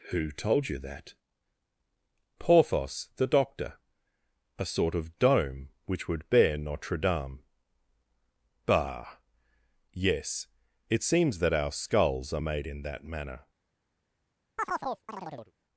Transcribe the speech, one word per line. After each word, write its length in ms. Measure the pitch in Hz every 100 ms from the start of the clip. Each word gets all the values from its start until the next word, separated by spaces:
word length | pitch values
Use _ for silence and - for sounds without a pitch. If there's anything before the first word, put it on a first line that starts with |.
| -
"Who 220 | 90 78
told 360 | 71 104 127 139
you 120 | 67
that, 340 | 67 69 - _ _ _ _ _ _ _ _ _ _ _ _ _
Porthos?" 720 | - 170 - 80 67 - - -
"The 100 | 131
doctor. 500 | 143 131 - 65 - _ _ _ _ _ _ _ -
A 80 |
sort 300 | 95 - 82
of 240 | 87 80 _
dome 500 | 127 131 69 67 67 _
which 220 | - 92 -
would 200 | 82 -
bear 260 | 120 92 76
Notre 420 | 76 73 - 82
Dame." 460 | 92 82 67 67 _ _ _ _ _ _ _ _ _ _ _ _
"Bah!" 520 | - 92 71 64 58 - _ _ _ _ _ _ _
"Yes, 540 | 90 92 76 - - - _ _ _ _
it 140 | 113
seems 340 | - 170 160 87
that 160 | 85
our 180 | 78 73
skulls 600 | - - 110 80 65 65
are 80 | 76
made 260 | 78 76
in 180 | 73 71
that 200 | 73 69
manner." 420 | 78 80 71 64 _ _ _ _ _ _ _ _ _ _ _ - 440 359 269 233 - 208 180 123 110 _ _